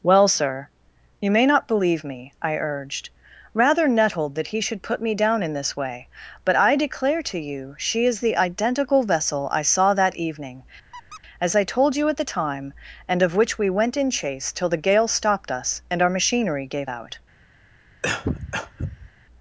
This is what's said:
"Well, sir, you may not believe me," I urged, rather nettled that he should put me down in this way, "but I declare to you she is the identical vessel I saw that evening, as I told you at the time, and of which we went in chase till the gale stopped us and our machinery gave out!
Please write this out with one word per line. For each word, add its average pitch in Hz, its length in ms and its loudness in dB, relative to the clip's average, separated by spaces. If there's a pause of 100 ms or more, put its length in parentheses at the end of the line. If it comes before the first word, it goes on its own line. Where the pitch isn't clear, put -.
"Well, 196 240 8
sir, 139 420 -2 (520)
you 202 80 0
may 220 160 6
not 277 220 4
believe 180 360 0
me," 131 380 -12
I 156 160 -2
urged, 143 540 -6 (420)
rather 294 340 4
nettled 208 460 2
that 156 140 -4
he 220 120 -4
should 208 220 -6
put - 180 -6
me 226 140 -2
down 214 300 2
in 160 100 -2
this 143 240 -6
way, 127 320 -8 (340)
"but 180 120 2
I 208 200 4
declare 285 460 -2
to - 160 -6
you 143 400 -8
she 233 300 0
is 233 120 0
the 226 160 0
identical 247 680 2
vessel 156 480 0
I 156 100 0
saw 190 320 2
that 190 220 2
evening, 147 480 -8 (760)
as 175 140 -2
I 202 100 4
told 262 320 2
you 294 120 0
at 302 100 -2
the 302 100 -4
time, 139 460 -4 (340)
and 180 140 4
of 175 120 2
which 220 220 2
we 202 140 0
went 220 260 0
in 269 140 2
chase 139 420 -6
till 180 160 -2
the 165 80 2
gale 196 300 4
stopped 208 440 -2
us 127 380 -4
and 175 140 0
our 180 80 4
machinery 185 560 0
gave 139 240 -6
out! 120 320 -12 (2250)